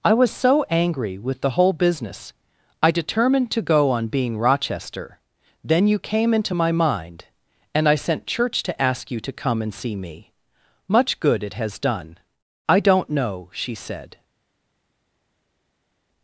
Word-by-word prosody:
I 215 - +5
was 250 -1 +4
so 270 +4 +3
angry 160 - -1
with 130 +4 -5
the 135 - +1
whole 180 +7 +4
business, 160 - -2 0.5
I 160 - +6
determined 230 - +1
to 225 - 0
go 150 -7 +3
on 115 -2 -1
being 120 -2 -2
Rochester 135 +5 -2 0.4
then 170 +6 +3
you 210 0 +2
came 225 +3 0
into 215 -4 0
my 165 -1 +1
mind 100 - -1 0.5
and 155 +1 +2
I 150 0 +6
sent 155 +2 -3
Church 240 0 -1
to 180 - -6
ask 130 -1 -1
you 120 -3 -4
to 135 - -7
come 120 -5 -2
and 110 -2 -5
see 105 +1 -6
me 85 -5 -12 0.5
much 235 +6 +3
good 130 -9 +1
it 105 - -7
has 110 -4 -5
done." 90 - -4 0.5
"I 185 +4 +7
don't 190 -3 +3
know," 110 -12 -3
she 120 - -5
said. 100 - -11
150 Hz, 160 wpm, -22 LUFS, 115-185 Hz, 0.5 s, I